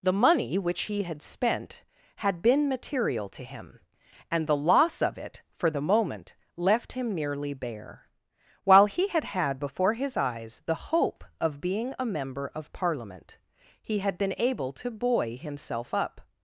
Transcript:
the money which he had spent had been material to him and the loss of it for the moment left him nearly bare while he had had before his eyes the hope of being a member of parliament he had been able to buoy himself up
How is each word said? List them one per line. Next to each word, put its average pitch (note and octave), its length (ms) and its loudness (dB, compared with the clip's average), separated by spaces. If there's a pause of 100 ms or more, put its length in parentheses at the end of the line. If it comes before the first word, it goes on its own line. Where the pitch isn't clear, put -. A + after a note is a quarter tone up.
the F#3 100 4
money G3 440 4
which F3 260 -2
he G3+ 200 -4
had E3 180 -6
spent - 640 -4 (340)
had F#3+ 240 -2
been C#4 280 4
material F3 600 -2
to - 140 -12
him A#2 380 -14 (500)
and D#3+ 160 0
the D3+ 80 4
loss F#3+ 460 4
of A2 160 0
it G2 340 -12
for - 180 0
the C#3+ 120 -2
moment D#3 540 0 (220)
left G3 360 2
him B3 200 -2
nearly C#3+ 400 -2
bare A#2+ 560 -10 (540)
while G3 240 10
he F#4 220 -2
had D#4+ 140 2
had C#3+ 380 -2
before F#3 340 0
his B3 220 -4
eyes A#2 480 -4
the - 240 -4
hope - 360 0 (140)
of D3 220 -2
being G#3 380 -2
a B3+ 80 -2
member C#3 480 -4
of D#3 180 -10
parliament A#2+ 680 -4 (440)
he G#3+ 180 -2
had F#3+ 180 0
been G3 200 0
able F#3+ 340 0
to - 180 -6
buoy G#3 460 0
himself C3+ 560 -6
up G3+ 300 -2 (220)